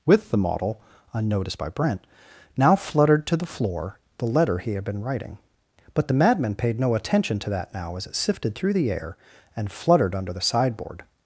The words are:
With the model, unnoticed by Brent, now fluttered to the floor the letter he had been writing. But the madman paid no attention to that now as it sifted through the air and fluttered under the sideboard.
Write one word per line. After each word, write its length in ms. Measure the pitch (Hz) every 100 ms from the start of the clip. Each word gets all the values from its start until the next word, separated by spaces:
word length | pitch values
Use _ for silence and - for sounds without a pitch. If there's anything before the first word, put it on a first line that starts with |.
With 260 | - 214 -
the 60 | 107
model, 440 | 90 82 95 110 _ - _
unnoticed 440 | 113 110 104 92 -
by 120 | 76
Brent, 360 | - 151 98 _ _ - - _ -
now 180 | 139
fluttered 500 | 190 - 147 147 151 151
to 100 | 165
the 80 |
floor 540 | 170 - 110 85 87 - _ -
the 80 |
letter 320 | 117 135 156 92
he 160 | 113
had 100 | 98
been 180 | 107 101
writing. 360 | 117 131 - - _ _ _ _ -
But 140 | - -
the 60 |
madman 420 | 131 185 220 117
paid 240 | 98 120 113
no 160 | 131
attention 440 | 110 - 208 - 104
to 100 | -
that 240 | 95 -
now 220 | 95 85
as 100 | 90
it 100 | -
sifted 400 | - - - 113
through 180 | 104 190
the 180 | 202 127
air 260 | 80 80 - _ - _
and 160 | - 104
fluttered 440 | - - 170 98
under 180 | 95 92
the 80 | 90
sideboard. 600 | - 120 131 107 - - - _